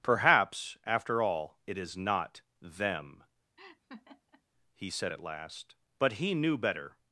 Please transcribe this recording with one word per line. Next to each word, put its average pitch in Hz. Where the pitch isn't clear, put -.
"Perhaps, 120
after 113
all, 85
it 98
is 92
not 95
them," 82
he 98
said 90
at -
last. 80
But 135
he 175
knew 156
better. 90